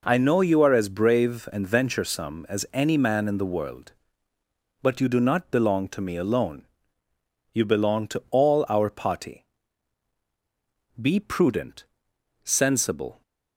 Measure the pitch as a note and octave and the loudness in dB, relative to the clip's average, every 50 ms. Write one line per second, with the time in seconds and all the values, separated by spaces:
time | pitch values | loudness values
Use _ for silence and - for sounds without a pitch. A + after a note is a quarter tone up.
0 | - - B2 B2 B2+ C#3 D#3+ F#3+ F#3+ F3 D#3+ D3+ D3+ C#3 C3 A#2 G#2+ G2 F#2+ G2+ | 0 0 0 2 2 2 2 2 2 4 4 4 6 6 4 2 0 -2 -2 2
1 | A2 A2+ A#2+ A#2+ A#2+ A#2+ A#2+ A#2 - - - G#2 G2 F#2 G#2+ B2 C3 B2 - - | 2 4 4 4 2 0 -2 -8 -14 -8 -6 -6 -2 0 0 0 0 0 -2 -4
2 | F2+ - - - E2 C#2+ D2+ E2 D2+ - F#2+ G2+ - - - C3 C#3+ D#3 D#3+ D3 | -4 -4 -6 -8 -8 -10 -10 -12 -10 -8 -6 -8 -8 -6 -4 -2 0 0 2 2
3 | C3 A2+ G#2+ G#2+ G#2 G#2 G2+ F#2+ G2 F#2 F2 E2+ D2+ C2+ B1 B1+ - - _ _ | 2 2 2 0 0 -2 -2 -2 -4 -4 -4 -4 -6 -6 -10 -14 -20 -20 _ _
4 | _ _ _ _ _ _ _ _ _ _ _ _ _ _ _ _ - C3 B2+ - | _ _ _ _ _ _ _ _ _ _ _ _ _ _ _ _ -2 -2 0 2
5 | C3 B2 B2 B2 A#2+ B2+ D3+ F3+ - _ - B2 A2+ G#2+ G2 G2 F#2+ F#2 - - | -2 0 2 2 2 2 0 -2 -4 _ 0 2 2 2 0 0 -4 -6 -8 -8
6 | G2 F2+ F2 E2+ F2+ G2+ A#2 B2+ A2+ E2+ D2 C2 _ _ _ _ _ _ _ _ | -8 -6 -6 -4 -2 -2 0 -2 -2 -4 -6 -14 _ _ _ _ _ _ _ _
7 | _ _ _ _ _ _ _ _ _ _ _ A2 A2 G#2 A2 G#2 G#2+ G#2 G#2+ A2 | _ _ _ _ _ _ _ _ _ _ _ -2 2 2 2 2 2 0 0 -2
8 | G#2+ - - - _ _ - C3 C#3+ D3 D3 D3+ D3 - G#2+ G#2+ G#2 G#2 _ - | -4 -6 -8 -10 _ _ 2 2 4 4 2 2 0 0 0 0 0 -2 _ -4
9 | - G#2 F2 - - - - - _ _ _ _ _ _ _ _ _ _ _ _ | -4 -4 -4 -4 -8 -16 -18 -18 _ _ _ _ _ _ _ _ _ _ _ _
10 | _ _ _ _ _ _ _ _ _ _ _ _ _ _ _ _ _ _ _ - | _ _ _ _ _ _ _ _ _ _ _ _ _ _ _ _ _ _ _ -2
11 | A2+ C3+ F3+ G#3 - - - - F3+ C3+ A2 - C2+ B1 _ - - _ _ _ | 0 0 0 0 -2 -4 2 4 4 4 4 0 -8 -8 _ -20 -20 _ _ _
12 | _ _ _ _ _ _ _ _ _ - - - C3+ C#3 C3+ A#2+ - - E2+ C#2+ | _ _ _ _ _ _ _ _ _ -4 0 2 2 2 2 0 -2 -4 -4 -6
13 | C2+ B1 - _ _ _ _ _ _ _ _ | -8 -12 -12 _ _ _ _ _ _ _ _